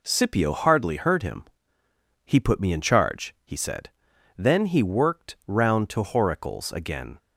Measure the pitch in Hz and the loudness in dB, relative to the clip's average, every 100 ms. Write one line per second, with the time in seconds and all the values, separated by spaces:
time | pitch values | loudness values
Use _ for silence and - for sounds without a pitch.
0 | - - 240 101 76 - 160 156 87 76 | -4 -2 0 2 0 2 2 2 0 -2
1 | 165 180 87 55 - _ _ _ _ _ | 0 0 -2 -10 -16 _ _ _ _ _
2 | _ _ _ 139 - 107 95 80 - 117 | _ _ _ 2 2 0 0 -2 2 2
3 | 67 50 - _ _ 143 - - - _ | 2 -4 -14 _ _ -8 -6 -8 -12 _
4 | _ _ _ - 104 180 208 170 95 101 | _ _ _ -2 2 2 2 2 2 2
5 | 151 165 - - - 101 113 110 107 - | 0 -2 -14 -18 -4 0 2 2 0 -4
6 | 101 123 98 78 71 50 - - 85 69 | 0 2 2 0 -6 -8 -8 -8 -8 -8
7 | 60 - _ | -10 -16 _